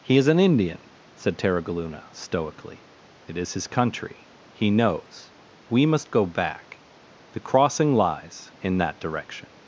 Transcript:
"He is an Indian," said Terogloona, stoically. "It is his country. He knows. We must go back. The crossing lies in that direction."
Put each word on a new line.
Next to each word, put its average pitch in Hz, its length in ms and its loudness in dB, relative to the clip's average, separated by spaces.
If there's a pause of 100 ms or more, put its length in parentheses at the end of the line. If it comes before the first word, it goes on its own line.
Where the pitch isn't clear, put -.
"He 131 160 4
is 135 100 4
an 160 120 4
Indian," 117 520 2 (220)
said - 240 -4
Terogloona, 85 760 -4
stoically. - 760 -8 (360)
"It 85 120 -10
is 87 160 -6
his - 140 -6
country. - 640 -4 (200)
He 107 200 -2
knows. 104 640 -2 (340)
We 123 180 4
must 156 240 -2
go 107 160 2
back. 85 560 -6 (500)
The - 80 -8
crossing 143 540 2
lies 82 640 -2
in 92 180 0
that 82 220 -2
direction." - 480 -8 (180)